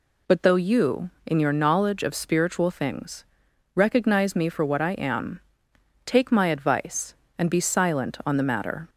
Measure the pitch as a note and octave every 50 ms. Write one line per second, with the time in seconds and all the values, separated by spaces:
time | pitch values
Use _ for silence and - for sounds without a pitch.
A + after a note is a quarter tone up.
0 | _ _ _ _ _ - F#3 F3 - F#3 F3+ F#3 F3 F#3 A#3 B3 E3 C3 - -
1 | F3+ F3+ _ _ _ - D#3+ D#3+ D3+ D3 C#3+ D3 D3+ D3+ D#3+ F#3 G#3 G3+ G3+ G3
2 | - C#3+ - - - - D#3+ D#3+ E3 F3 - - E3+ F3+ - - D3 C3 F2 -
3 | - - - - _ _ _ _ _ _ _ _ _ _ _ F3+ G3 A3 - B3+
4 | G#3 A3+ G#3 G3 G3 G3 - F3+ D#3+ E3 - - D#3 C#3 C#3+ C#3+ D3+ F3 G3 -
5 | - C3+ A#2+ A#2 - - F3 - _ _ _ _ _ _ _ _ _ _ _ _
6 | _ - - B3 C4 - B3 G#3 F#3 E3+ D#3 C#3+ C#3 D3 B2+ - - - - -
7 | - - _ _ _ _ _ - F3 E3 E3+ F3+ - - - G3 F#3 F3+ D#3 C#3
8 | A#2+ - - - - D3 C#3+ C#3 C3+ C3+ A#2+ G#2 - F2+ - - D#3+ - _